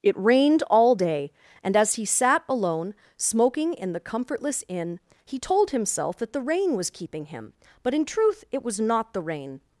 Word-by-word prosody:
It 405 -1 +3
rained 275 +8 +5
all 235 0 +6
day, 155 -7 -2 0.3
and 190 +2 -1
as 215 0 +5
he 225 -3 -6
sat 260 +9 +4
alone, 185 -6 -2 0.2
smoking 260 +9 +1
in 190 - -7
the 170 - -6
comfortless 255 +7 -5
inn, 170 -1 -7 0.2
he 270 - -9
told 390 +8 +1
himself 200 - -2
that 230 -1 -7
the 280 - -3
rain 325 +3 0
was 180 -4 -2
keeping 155 -3 -12
him; 115 -9 -15 0.3
but 250 +1 -1
in 310 +1 +1
truth 430 +4 0
it 270 0 -5
was 235 -3 -4
not 225 0 -1
the 190 - -4
rain. 140 -5 -9
230 Hz, 190 wpm, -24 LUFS, 180-280 Hz, 0.3 s, all